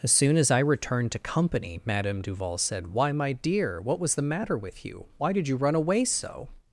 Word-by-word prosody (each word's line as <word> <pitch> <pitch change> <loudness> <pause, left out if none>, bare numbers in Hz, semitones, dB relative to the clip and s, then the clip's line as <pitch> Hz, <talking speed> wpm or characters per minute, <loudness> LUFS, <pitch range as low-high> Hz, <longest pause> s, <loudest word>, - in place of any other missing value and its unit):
As 130 - +3
soon 140 +5 +7
as 155 -5 +5
I - - +5
returned 125 -4 0
to - - -5
company, 125 - -2
Madame 100 -3 -2
Duval 95 -2 -6
said, 90 -1 -2
"Why, 145 - +2
my 145 -1 -1
dear, 165 +8 -2
what - - -2
was 170 -4 +2
the 145 - -2
matter 155 +10 -2
with - - -12
you? - - -13
why 190 - -1
did 190 -8 -1
you 130 - 0
run 140 +3 +1
away 185 +10 +2
so?" 250 - -2
140 Hz, 225 wpm, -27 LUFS, 105-160 Hz, -, soon